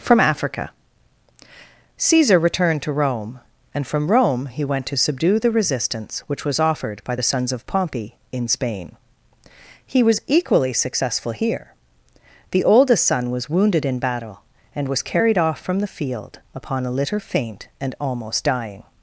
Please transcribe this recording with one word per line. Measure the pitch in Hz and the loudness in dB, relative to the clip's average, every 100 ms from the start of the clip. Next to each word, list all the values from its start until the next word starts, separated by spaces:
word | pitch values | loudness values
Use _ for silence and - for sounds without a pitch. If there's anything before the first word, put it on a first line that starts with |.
From | - 233 | 4 4
Africa | 139 151 139 - - _ _ _ _ _ _ _ - - - _ _ | 4 0 -6 -6 -10 _ _ _ _ _ _ _ -20 -20 -20 _ _
Caesar | - - 320 269 180 | -6 2 4 6 4
returned | 165 - 175 151 | 4 2 0 2
to | 151 | -2
Rome, | 143 143 120 107 127 _ _ _ | 0 0 0 -6 -10 _ _ _
and | 143 | -6
from | 139 151 151 | -2 -2 2
Rome | 226 196 123 135 | 4 4 0 -4
he | 120 | -4
went | 139 135 131 | -2 -2 -2
to | 139 | -2
subdue | - 135 170 214 | -2 0 2 2
the | 240 | 2
resistance | 220 208 127 - 113 107 - | 0 0 -2 -2 -6 -8 -12
which | - - | -8 -4
was | 147 139 | -2 0
offered | 160 156 120 104 | 0 0 -6 -8
by | - | -6
the | 123 | -2
sons | - 131 123 | -2 -2 -2
of | 123 - | -4 -2
Pompey | 190 180 123 107 _ _ | -2 -2 -4 -8 _ _
in | 127 120 | -6 -4
Spain. | - 120 101 85 - _ _ _ _ - - - - | -2 -2 -4 -8 -16 _ _ _ _ -20 -20 -20 -20
He | _ 254 | _ 2
was | 226 220 | 4 2
equally | - 311 - 185 131 | 2 0 4 2 2
successful | 120 127 - 127 - 120 | -2 -4 -2 -2 -2 -6
here. | 117 226 156 - _ _ _ _ _ _ - _ | -2 -2 -2 -8 _ _ _ _ _ _ -20 _
The | 185 | 0
oldest | 165 220 262 226 | 6 6 6 4
son | - 135 123 | 4 0 0
was | 123 123 | -4 -2
wounded | 170 214 175 | 2 2 2
in | 135 127 | 0 -2
battle, | 127 123 113 95 _ _ _ | -2 -4 -8 -16 _ _ _
and | 147 139 | -6 -2
was | 131 | -4
carried | - 175 226 190 | -2 2 2 4
off | 160 151 | 2 -2
from | - 185 | -4 -2
the | 208 | -2
field | - 143 120 98 - _ | -4 -4 -4 -8 -18 _
upon | 139 - 131 | -14 -4 -2
a | 127 | -2
litter | 127 139 208 | -2 -2 -4
faint | - 160 117 104 - _ | -2 -2 -2 -10 -18 _
and | 156 - | -6 -4
almost | 143 123 110 - | -4 -4 -6 -2
dying. | 147 127 113 98 - _ | -2 -2 -4 -12 -18 _